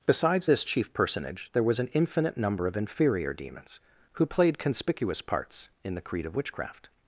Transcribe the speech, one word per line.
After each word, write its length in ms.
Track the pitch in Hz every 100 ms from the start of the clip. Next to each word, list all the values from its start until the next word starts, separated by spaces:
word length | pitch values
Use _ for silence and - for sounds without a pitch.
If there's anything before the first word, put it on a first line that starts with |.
| -
Besides 400 | 139 160 185
this 180 | 170 147
chief 300 | - - -
personage, 580 | - 92 - 67 87 -
there 80 | 123
was 180 | 113 117
an 80 | 123
infinite 440 | 156 165 - 160 -
number 320 | 104 101 90
of 80 | 98
inferior 560 | 104 - 151 95 71
demons, 480 | 69 67 64 - - _ _ _
who 140 | - 160
played 300 | - 175 151
conspicuous 640 | 143 131 - - 104 80
parts 500 | - 71 - - - _
in 100 | 98
the 60 | 87
creed 260 | - 90 80
of 100 | 107
witchcraft. 520 | - - 67 - - _